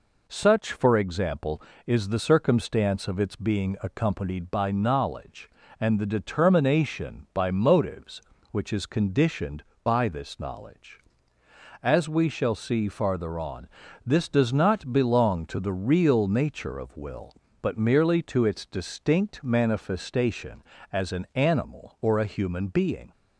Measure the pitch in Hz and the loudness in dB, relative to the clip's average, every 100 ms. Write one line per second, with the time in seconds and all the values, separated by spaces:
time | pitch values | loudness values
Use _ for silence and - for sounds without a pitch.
0 | _ _ _ - 202 220 - - 127 113 | _ _ _ 2 4 4 0 2 4 4
1 | 95 87 87 78 78 78 - - - 120 | 2 -2 -2 -2 -6 -6 -10 -16 -2 -2
2 | 98 110 - 156 - 120 - 117 104 98 | 0 -4 4 4 4 2 2 0 0 0
3 | - 92 101 - 101 104 95 98 - - | -4 -2 -4 -2 0 0 0 -4 -8 -4
4 | 107 98 95 92 87 107 98 101 107 135 | -4 -2 -4 -6 -4 -2 0 0 0 0
5 | 104 62 - - - _ - - 110 107 | -2 -6 -16 -20 -20 _ -20 -2 0 0
6 | 104 107 - - 175 180 135 156 143 - | 0 -2 -4 2 4 4 4 2 0 -4
7 | 73 62 - - 92 92 123 175 107 101 | -12 -12 -8 -4 -2 2 4 4 2 -8
8 | - - _ _ _ 107 98 104 - 107 | -18 -20 _ _ _ -6 -4 -6 -4 -2
9 | 101 95 160 - 71 76 - _ 113 120 | 0 2 0 0 -8 -10 -16 _ -2 0
10 | 117 76 - - - 113 107 - - - | 0 -4 -12 -10 -10 -10 -16 -20 -20 -20
11 | _ _ _ _ _ - - - 120 160 | _ _ _ _ _ -20 -20 -6 2 2
12 | 151 156 160 - 127 107 - 117 104 - | 2 0 0 0 -2 -2 -2 -2 -2 -2
13 | 104 92 82 82 78 127 175 - - - | -2 -2 -4 -6 -6 -8 -16 -20 -20 -12
14 | 120 156 - 143 123 139 185 214 131 127 | 0 0 4 2 4 4 2 2 0 0
15 | 123 120 113 90 82 104 98 92 107 170 | 4 4 4 0 -4 -4 -4 -2 2 4
16 | 160 117 98 110 151 - - 67 65 - | 4 4 4 2 0 -4 -10 -8 -12 -12
17 | 71 65 101 _ _ _ 107 95 113 135 | -12 -12 -16 _ _ _ -6 0 4 4
18 | 160 170 - 123 110 95 - 98 - - | 4 0 0 2 2 0 -8 -10 -10 -6
19 | - 165 208 - 131 117 117 107 - 92 | 0 2 0 -6 -2 0 2 -2 -4 -8
20 | - 127 123 - - - _ - - 98 | -4 -2 -2 -2 -14 -18 _ -20 -6 -4
21 | 92 90 92 127 147 151 - - - _ | -4 -6 -6 -2 2 0 -2 -14 -20 _
22 | 110 107 104 - 95 90 98 175 185 73 | 0 0 0 -2 -2 -2 -2 -2 -2 -4
23 | - _ _ | -12 _ _